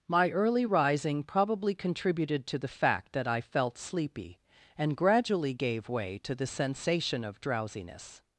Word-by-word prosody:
My 175 +1 +5
early 230 +8 +3
rising 145 - +2
probably 200 +4 +1
contributed 170 - -1
to 145 - -2
the 135 - -6
fact 95 -5 +1
that 130 -3 -2
I 115 0 +1
felt 120 0 -1
sleepy, 125 - -6 0.4
and 150 -1 0
gradually 195 - +3
gave 120 -4 -3
way 100 -6 -4
to 135 - -5
the 135 +1 -3
sensation 140 0 -1
of 105 -1 -10
drowsiness. 110 -8 -6
145 Hz, 150 wpm, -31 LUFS, 120-175 Hz, 0.4 s, My